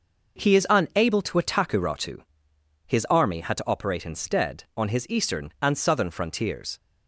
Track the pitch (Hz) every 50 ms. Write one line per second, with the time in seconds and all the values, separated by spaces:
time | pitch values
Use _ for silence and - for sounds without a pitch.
0 | _ _ _ _ _ _ _ - - 208 196 190 180 - 208 202 165 - _ 196
1 | 226 240 208 208 185 - - 175 - - - - 180 - - 98 87 80 73 -
2 | - - 65 - - _ _ _ _ _ _ _ _ _ _ _ _ - - 117
3 | 117 - - 165 151 104 87 82 - - 110 - - - 104 - - 101 92 85
4 | - 87 78 - - - - 185 107 71 65 - - _ _ - 110 101 110 127
5 | - - 226 226 - - 92 78 73 73 _ _ - 143 147 - - 175 156 131
6 | 101 87 - - 90 82 - - 117 101 76 58 - - - _ _ _ _ _
7 | _